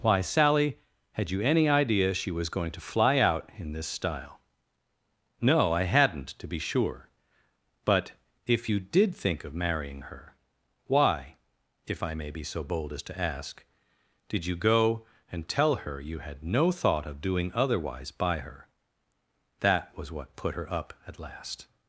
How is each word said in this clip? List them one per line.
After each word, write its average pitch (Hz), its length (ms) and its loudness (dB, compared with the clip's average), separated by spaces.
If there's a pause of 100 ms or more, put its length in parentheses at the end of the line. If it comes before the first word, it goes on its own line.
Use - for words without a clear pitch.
"Why, 101 200 4
Sally, 147 580 2 (320)
had - 180 -2
you 95 120 0
any 156 280 4
idea 110 460 4
she - 160 -4
was 82 180 -2
going 85 220 -2
to 85 100 -12
fly 127 380 2
out 87 380 2
in 80 160 -6
this 78 120 -4
style?" 71 560 -6 (960)
"No, 120 340 4
I 85 100 2
hadn't, 92 460 2 (100)
to - 80 -8
be 82 100 -4
sure. 87 540 -2 (720)
But 95 280 2 (340)
if 113 240 0
you 101 100 2
did 180 340 2
think 85 300 -2
of 73 100 -10
marrying 76 500 -2
her, - 340 -16 (480)
why 98 500 0 (500)
(if 92 160 -6
I 80 120 -4
may 76 180 -6
be 76 120 -8
so 76 200 -6
bold 76 300 -4
as 71 100 -8
to - 180 -8
ask) 73 440 -6 (640)
did 87 160 -2
you 90 100 -2
go 113 500 2 (240)
and 85 200 -8
tell 147 340 2
her 69 160 -8
you 78 200 -8
had 73 240 -12
no 131 280 2
thought 82 340 0
of 73 140 -8
doing 90 340 0
otherwise 78 560 -2
by 87 300 -2
her? 67 300 -14 (920)
That 92 380 0
was 76 160 -8
what 71 240 -10
put 80 180 -4
her 80 160 -6
up 82 220 -4 (120)
at - 140 -14
last!" - 480 -12 (200)